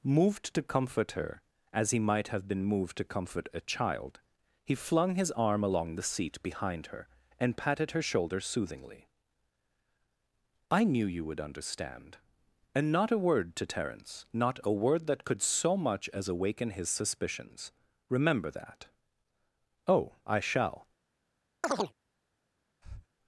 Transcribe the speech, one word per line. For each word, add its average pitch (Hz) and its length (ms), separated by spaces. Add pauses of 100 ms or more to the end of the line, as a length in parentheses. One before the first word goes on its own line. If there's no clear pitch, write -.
Moved 165 520
to 156 80
comfort 127 480
her - 320 (280)
as 110 200
he 120 80
might 107 300
have 98 180
been 95 180
moved 98 320
to 104 60
comfort 90 500
a 82 80
child, 65 580 (460)
he 139 100
flung 175 400
his 185 160
arm 104 320
along 85 320
the 90 80
seat - 400
behind 87 440
her, - 200 (320)
and 123 160
patted 147 360
her 165 100
shoulder 92 400
soothingly. 73 680 (1600)
"I 220 140
knew 131 220
you 85 180
would 78 160
understand. 71 760 (580)
And 151 160
not 190 180
a 220 120
word 120 360
to 95 80
Terence, 60 680
not 120 320
a 104 60
word 135 360
that 143 160
could 101 180
so - 360
much 123 320
as 98 180
awaken 98 440
his 95 180
suspicions. - 840 (380)
Remember 127 420
that." - 360 (1000)
"Oh, 170 280 (100)
I 107 140
shall." - 480 (2500)